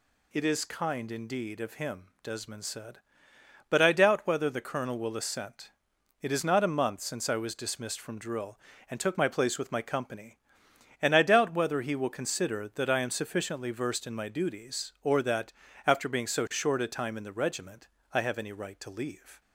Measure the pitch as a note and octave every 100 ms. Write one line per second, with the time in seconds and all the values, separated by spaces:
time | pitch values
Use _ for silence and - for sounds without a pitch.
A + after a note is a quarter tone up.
0 | _ _ _ D3+ D3+ D3+ - - E3 C3+
1 | A2+ A2+ A2+ C3 A2 G#2+ A2+ - D3+ F#2+
2 | F#2 _ - A2 A2 G#2+ G#2 A#2 G#2+ -
3 | _ _ _ - - - _ D3+ E3 E3+
4 | G3+ G#3 - D#3+ D3+ B2+ - D3 B2+ A#2+
5 | A2+ A2 - - G2+ - - _ _ _
6 | _ _ C#3 C#3 D3 F#3+ G3+ D3 B2 G2
7 | - A#2+ - A2+ A2+ - A2+ - A2 -
8 | - A2 A#2 A#2 G2+ - - - - A#2+
9 | F#3+ F3+ C#3 - B2 - C3 A#2 - C3+
10 | B2 G#2+ A2+ _ _ _ _ _ - _
11 | C#3+ D#3 D#3+ A3+ G#3 E3 D#3+ D3 B2+ C#3
12 | B2+ - B2 - F3+ G#2+ G#2 - C3 C3
13 | B2 - D#3 F3+ - D3 B2 A#2 B2 A#2
14 | B2+ A2+ G#2+ A#2+ F3+ G#2 A#2+ B2+ - _
15 | C#3+ C#3+ B2 A2+ - _ - - - C#3
16 | C#3 B2+ A#2 - A2+ - D3+ C3+ A#2 -
17 | A2+ A2 G#2 G2+ D#3 - F#2 G#2+ - _
18 | _ B2+ A#2+ A#2 G#2 G2+ G2 G2 - G2
19 | C#3+ - - - _